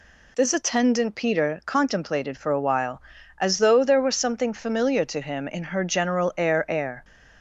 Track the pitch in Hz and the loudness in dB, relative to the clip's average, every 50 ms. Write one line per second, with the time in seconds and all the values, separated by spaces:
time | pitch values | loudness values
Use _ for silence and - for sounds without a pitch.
0 | - - - _ - - _ - 269 240 - 330 - 233 - 240 240 247 240 233 | -20 -20 -20 _ -20 -8 _ 0 0 2 0 -2 -2 0 0 2 4 4 4 2
1 | 233 220 214 - - 233 214 165 151 151 156 - _ - - 277 285 262 - 185 | 0 -2 -4 -2 -2 0 2 2 2 0 -2 -6 _ -2 0 0 0 2 0 -4
2 | 160 - 160 143 131 147 131 - - 156 143 139 139 139 131 127 127 123 127 - | -2 -2 -2 -2 -2 -4 -8 -6 -2 -2 0 0 2 2 2 2 0 -2 -6 -10
3 | - - - - - - - - 185 190 185 190 214 214 226 247 269 247 277 269 | -16 -20 -20 -20 -20 -20 -6 -2 -2 -2 2 4 4 6 6 6 6 4 4 4
4 | 262 262 233 - - 247 233 233 254 233 208 - - 233 220 226 240 269 277 220 | 2 0 -2 0 -2 -2 -2 -2 -2 -4 -4 -6 -6 -4 -2 0 0 2 2 0
5 | 160 - - 151 135 147 143 135 139 - - 175 170 - 185 190 185 175 - 185 | 0 -2 -4 -8 -6 -6 -6 -6 -6 -6 -8 -8 -8 -4 -4 -4 -2 0 0 -2
6 | 175 180 180 180 175 180 - - 170 165 160 156 - - 165 156 143 131 123 123 | 0 0 0 0 -2 -2 -2 -2 0 2 2 0 0 -2 -2 -2 -2 -4 -8 -12
7 | - - - - - - - - | -18 -20 -20 -20 -20 -20 -20 -20